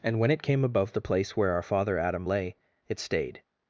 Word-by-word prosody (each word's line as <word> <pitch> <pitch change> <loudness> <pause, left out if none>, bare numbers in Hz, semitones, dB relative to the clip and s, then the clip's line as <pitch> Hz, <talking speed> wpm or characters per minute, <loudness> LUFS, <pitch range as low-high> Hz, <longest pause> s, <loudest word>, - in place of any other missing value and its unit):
And 115 0 +1
when 115 +5 +5
it 155 0 +2
came 140 -2 +2
above 115 -5 +1
the 110 - -1
place 95 -1 -1
where 100 -4 +3
our 85 0 +1
father 100 -1 0
Adam 90 0 -1
lay, 95 -1 -1 0.3
it - - -5
stayed. - - -3
100 Hz, 230 wpm, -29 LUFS, 90-115 Hz, 0.3 s, when